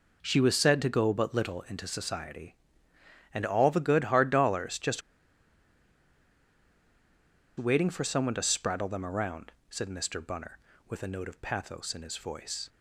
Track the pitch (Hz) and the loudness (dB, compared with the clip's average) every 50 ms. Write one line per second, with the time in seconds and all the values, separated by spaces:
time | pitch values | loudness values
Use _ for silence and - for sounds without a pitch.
0 | _ _ _ _ - - - 143 127 127 - - - 156 143 - - 131 - 120 | _ _ _ _ -6 2 4 6 6 6 4 6 6 6 6 6 2 2 2 4
1 | 110 110 107 107 113 110 - 120 110 - 90 90 - - 101 90 95 92 - 107 | 4 4 4 2 0 0 0 -2 -2 -2 -6 -10 -8 -10 -10 -10 -8 -8 -8 -8
2 | - - - 82 78 76 76 80 80 87 _ _ _ _ _ _ _ _ _ _ | -6 -6 -6 -6 -8 -12 -12 -14 -14 -16 _ _ _ _ _ _ _ _ _ _
3 | - - - - _ _ - 107 101 98 98 110 127 151 147 175 147 143 147 156 | -20 -20 -20 -20 _ _ -6 -4 -2 0 4 6 4 6 4 2 2 4 4 4
4 | 139 107 127 127 135 131 135 135 139 117 98 90 90 - - - - 143 - - | 4 4 4 4 4 6 4 4 4 4 2 0 -4 -6 -8 -4 -4 -4 -4 -4
5 | - _ _ _ _ _ _ _ _ _ _ _ _ _ _ _ _ _ _ _ | -8 _ _ _ _ _ _ _ _ _ _ _ _ _ _ _ _ _ _ _
6 | _ _ _ _ _ _ _ _ _ _ _ _ _ _ _ _ _ _ _ _ | _ _ _ _ _ _ _ _ _ _ _ _ _ _ _ _ _ _ _ _
7 | _ _ _ _ _ _ _ _ _ _ _ - 120 120 131 147 175 180 - - | _ _ _ _ _ _ _ _ _ _ _ -4 0 2 2 4 2 0 0 -2
8 | 139 - - 139 131 127 113 104 - - - - - 95 92 92 101 95 104 95 | -4 0 0 0 0 0 -2 -2 0 0 0 0 0 -2 -2 0 -2 -4 -2 -4
9 | 92 90 92 104 107 95 82 80 76 - _ _ _ _ - - 113 95 92 87 | -4 -2 -2 -2 -2 -2 -4 -8 -12 -18 _ _ _ _ -8 -8 -6 -6 -4 -6
10 | - - - 87 80 - 90 82 80 - - _ _ _ - _ _ _ 113 - | -6 -6 -6 -8 -6 -6 -8 -8 -8 -12 -16 _ _ _ -20 _ _ _ -10 -8
11 | - 95 95 95 90 90 - _ - - 120 98 - - - - - - - 87 | -6 -6 -6 -6 -8 -8 -10 _ -6 -4 -4 -4 -4 -8 -14 -10 -8 -8 -8 -8
12 | 80 80 - - - 90 76 78 - - - - - - _ _ | -8 -10 -12 -8 -8 -8 -8 -8 -10 -10 -10 -10 -10 -12 _ _